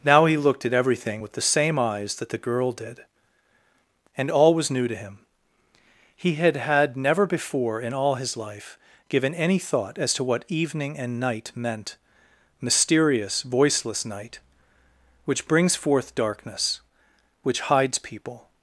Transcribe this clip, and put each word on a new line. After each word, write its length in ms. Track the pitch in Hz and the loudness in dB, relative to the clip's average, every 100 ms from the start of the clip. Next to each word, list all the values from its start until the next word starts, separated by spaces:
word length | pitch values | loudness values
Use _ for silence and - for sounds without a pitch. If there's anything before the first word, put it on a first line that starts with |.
Now 220 | 143 147 | 8 6
he 120 | 165 156 | 6 4
looked 280 | 143 127 | 2 2
at 80 | 120 | 0
everything 500 | 127 127 117 113 107 | 2 2 0 -2 -6
with 120 | 107 | -8
the 80 | - | -4
same 360 | - 156 156 151 | 0 2 2 2
eyes 380 | 117 104 101 - | 0 -2 -6 -8
that 120 | 113 | -8
the 80 | 113 | -6
girl 340 | 123 120 127 | -4 -2 -2
did, 300 | 120 113 123 - _ _ _ _ _ _ _ _ _ _ - | -4 -14 -16 -20 _ _ _ _ _ _ _ _ _ _ -6
and 140 | 143 | 0
all 240 | 156 156 | 6 6
was 160 | 165 147 | 4 0
new 160 | 131 123 | -2 -2
to 80 | |
him. 240 | 107 104 101 _ _ _ _ _ _ _ _ _ | -4 -10 -18 _ _ _ _ _ _ _ _ _
He 200 | _ 180 | _ -2
had 220 | 151 170 143 | 2 2 2
had 400 | 127 147 147 127 | 0 2 2 2
never 300 | 135 143 196 | 0 2 2
before 540 | 170 - 139 120 110 | 0 -2 -2 -2 -2
in 120 | 120 | -4
all 220 | 135 139 | 0 0
his 220 | 127 127 120 | 0 -4 -8
life 400 | 107 104 - - _ _ _ | -10 -12 -18 -20 _ _ _
given 240 | 139 135 | 0 0
any 240 | 165 165 190 | 0 0 0
thought 400 | - 135 98 135 | 0 -2 -2 -4
as 160 | 131 | -4
to 100 | - | -2
what 220 | 127 117 - | 0 -2 -2
evening 460 | 160 160 156 143 147 | -4 -2 -4 -8 -8
and 220 | 123 120 | -8 -4
night 320 | 127 110 - | -4 -4 -10
meant, 420 | 123 120 110 110 - _ _ _ _ _ _ | -8 -8 -8 -12 -18 _ _ _ _ _ _
mysterious, 800 | 123 - - 160 156 123 98 - | -2 0 2 4 4 2 -2 -8
voiceless 640 | 127 123 143 - 117 104 | -2 2 2 2 -4 -8
night, 340 | 113 101 113 - _ _ _ _ _ _ _ _ | -8 -10 -14 -20 _ _ _ _ _ _ _ _
which 220 | - 131 - | -4 -4 2
brings 280 | 156 180 | 2 4
forth 400 | - 156 139 - | 0 2 0 0
darkness, 680 | - 110 104 120 95 - - _ _ _ _ _ _ | -4 -4 -4 -12 -6 -6 -6 _ _ _ _ _ _
which 200 | 135 120 | -4 -4
hides 380 | - 135 135 - | 2 2 2 -2
people. 500 | - 107 - 120 _ _ | -8 -14 -14 -18 _ _